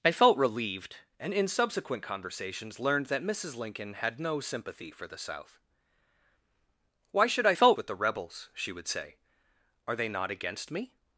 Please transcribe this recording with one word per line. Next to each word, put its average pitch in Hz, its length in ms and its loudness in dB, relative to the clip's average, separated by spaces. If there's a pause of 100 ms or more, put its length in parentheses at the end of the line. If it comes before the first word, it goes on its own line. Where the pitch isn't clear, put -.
I 165 80 6
felt 240 260 8
relieved, 110 600 -2 (220)
and 180 140 -4
in 196 140 2
subsequent 190 540 0
conversations 95 800 -8
learned 139 280 2
that 139 160 -2
Missus 185 320 -4
Lincoln 107 380 -8
had 117 260 -4
no 156 200 -2
sympathy 104 500 -8
for 87 180 -12
the 87 100 -12
South. - 420 -10 (1500)
"Why 208 160 4
should 247 180 0
I 196 80 6
felt 233 260 8
with - 120 -4
the 101 80 -4
rebels," 104 580 -2
she - 180 -8
would 87 160 -8
say; 73 300 -6 (680)
"are 117 120 -2
they 113 100 -2
not 95 240 -2
against - 400 -6
me? 208 240 -6 (240)